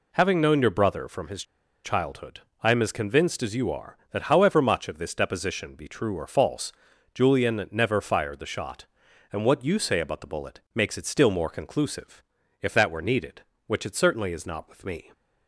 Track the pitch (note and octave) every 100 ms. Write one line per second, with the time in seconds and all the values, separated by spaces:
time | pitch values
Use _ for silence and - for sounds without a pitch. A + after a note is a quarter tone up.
0 | _ - F#3 F3+ D3+ D3+ A#2+ F#2 G2+ E2+
1 | C2 - E2 G2 - _ _ _ - G2+
2 | D2+ - - - _ _ A2+ A#2+ A2 -
3 | G2+ C3 E3+ - A2 A#2 G#2+ C#2 - -
4 | _ G#2 - D#3 G3 D#3+ B2 F#2 - D#2
5 | E2+ - G2 F#2 F#2 - - C#2 D#2 -
6 | A2+ F2+ C#2+ - G#2+ - - _ _ _
7 | _ - C3 C3+ A#2+ A2 F2+ G#2+ A2+ G#2
8 | - F#2 D2 C#2+ - - D2 C2 - _
9 | _ _ _ G#2 A2 C3+ B2+ G#3 - F2+
10 | D2+ D2+ D#2 D2+ C#2 - _ - G#2 -
11 | - - B2+ F2+ D#2+ - D#2+ - D3 -
12 | - - _ _ _ _ - A#2 G2+ E2
13 | F2+ B2+ - - _ _ - G#2+ G#2+ -
14 | F3+ A#2+ G2 E2 F#2+ D#2+ - - - E2+
15 | - _ _ _